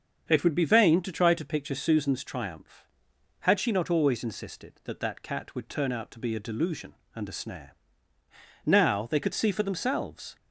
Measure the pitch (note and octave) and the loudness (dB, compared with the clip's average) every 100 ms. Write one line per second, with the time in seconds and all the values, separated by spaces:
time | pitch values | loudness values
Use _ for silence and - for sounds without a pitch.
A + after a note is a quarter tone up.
0 | _ _ _ D#3+ F3 D3+ D3+ A3+ G3+ F3 | _ _ _ 2 4 2 4 6 6 4
1 | F3+ - F3 E3+ C#3+ D3+ - C3 - D#3 | 2 2 2 2 0 -4 -4 -4 2 2
2 | C#3 B2+ - C3 G2+ E2 - - _ _ | 2 -2 -4 -6 -6 -8 -16 -20 _ _
3 | _ _ _ _ - G3+ - F#3+ E3 E3+ | _ _ _ _ 0 2 2 0 2 2
4 | D3 A#2+ A#2 - F#2+ - E2+ _ - A2 | 2 2 -4 -6 -12 -12 -18 _ -10 -6
5 | A2 G#2 - C#3 - B2+ - - C3+ A#2+ | -6 -6 -8 -8 -6 -10 -6 -4 -2 -2
6 | A2 A#2 A#2 A2 G#2 A2 F3+ E3 D2+ _ | -6 -6 -4 -4 -4 -2 -2 -4 -10 _
7 | _ - G2+ - A2 F2 C#2 _ _ _ | _ -8 -8 -8 -10 -10 -14 _ _ _
8 | _ _ _ - - - - G3 D3+ G#2 | _ _ _ -20 -20 -8 2 4 4 2
9 | A#2 D3+ F3 - A3 F#3+ F#3+ F#3 B3 C#4 | 0 0 -2 0 -2 0 -4 -2 -2 -4
10 | D#2 D#2 - - _ | -6 -12 -18 -20 _